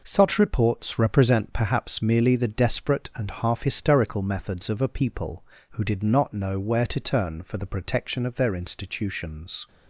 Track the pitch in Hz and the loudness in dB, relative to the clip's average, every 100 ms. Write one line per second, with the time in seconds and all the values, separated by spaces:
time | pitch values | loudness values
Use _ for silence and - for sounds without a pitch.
0 | - - 196 - 208 - 117 120 - - | 0 2 4 4 2 4 2 0 -4 0
1 | 110 - 123 117 - - 110 123 - - | 4 6 6 4 2 -4 0 0 -2 -2
2 | 110 117 120 123 120 - 120 - - 139 | 2 4 4 2 0 2 2 2 0 -2
3 | - - 101 - 117 117 143 - - 143 | -2 -8 -8 -2 -2 0 0 0 4 4
4 | 110 107 98 95 - 90 - 107 165 - | 2 -2 -2 -4 -4 -6 -4 -2 -2 -2
5 | 127 - 82 - - - _ - 101 98 | -4 -4 -8 -8 -16 -20 _ -6 -2 0
6 | 107 127 - 107 98 98 101 117 120 - | 2 2 2 -2 -4 -2 0 0 0 -2
7 | - 131 90 80 - 101 95 98 - 123 | -2 -2 -2 -6 -8 -8 -6 -6 -4 -4
8 | - - 123 - 127 90 90 - 98 - | -4 -4 -4 0 -2 0 -6 -8 -8 -6
9 | 101 - 82 78 87 - - _ | -4 -4 -8 -12 -12 -12 -14 _